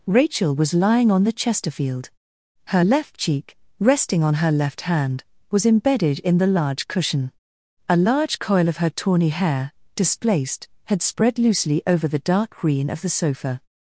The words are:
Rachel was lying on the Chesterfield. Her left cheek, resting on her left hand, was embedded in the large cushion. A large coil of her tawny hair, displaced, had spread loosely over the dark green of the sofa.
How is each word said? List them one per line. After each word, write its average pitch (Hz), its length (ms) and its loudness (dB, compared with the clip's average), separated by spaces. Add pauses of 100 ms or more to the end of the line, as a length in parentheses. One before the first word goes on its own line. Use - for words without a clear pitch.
Rachel 196 480 2
was 151 180 0
lying 220 380 2
on 190 140 4
the 226 80 0
Chesterfield. 139 760 -4 (560)
Her 180 180 2
left 254 360 0
cheek, - 400 -4 (240)
resting 190 420 2
on 151 120 2
her 160 160 0
left 147 320 -2
hand, 135 420 -2 (260)
was 202 140 0
embedded 220 560 2
in 175 160 2
the 185 100 2
large 156 400 -2
cushion. 143 460 -4 (560)
A 175 80 4
large 254 420 0
coil 180 300 2
of 160 80 -4
her 165 120 0
tawny 175 420 0
hair, 147 420 -2 (240)
displaced, 180 720 -4 (160)
had 196 180 -2
spread 233 340 0
loosely 196 480 0
over 165 220 0
the 143 160 -2
dark 196 360 -2
green 143 300 0
of 127 120 -6
the 185 80 -4
sofa. 135 520 -4 (220)